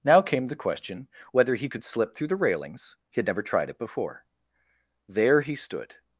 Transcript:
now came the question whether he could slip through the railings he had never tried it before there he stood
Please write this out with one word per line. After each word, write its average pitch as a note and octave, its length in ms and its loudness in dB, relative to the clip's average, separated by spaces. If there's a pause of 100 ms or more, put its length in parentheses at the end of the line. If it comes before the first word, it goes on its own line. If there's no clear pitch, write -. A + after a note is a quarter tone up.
now D#3+ 180 8
came C3 260 -2
the A#2+ 80 -8
question F#2 520 -6 (240)
whether B2 240 4
he B2 140 -4
could A2 160 -8
slip - 320 -4
through - 140 -6
the F#3 80 -2
railings E2+ 600 -4 (140)
he - 80 -4
had G#2+ 80 -2
never G2+ 160 -2
tried D#2+ 280 -2
it - 80 -16
before - 480 -8 (800)
there A2+ 320 4
he D3 160 -6
stood - 400 -10 (240)